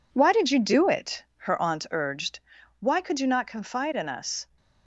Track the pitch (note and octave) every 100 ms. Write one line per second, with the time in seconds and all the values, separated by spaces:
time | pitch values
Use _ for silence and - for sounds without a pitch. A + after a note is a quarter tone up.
0 | _ A#3+ D4+ A4 C#4+ C4+ G3+ B3 F4 -
1 | - - _ _ - F3 E3+ D#3 - E3
2 | C#3+ C#3 - - _ - - _ A3 E4
3 | F4+ C#4 C4 B3+ A#3+ A3 G3+ B3 D4 C4
4 | D#3 B2 - - - _ _ _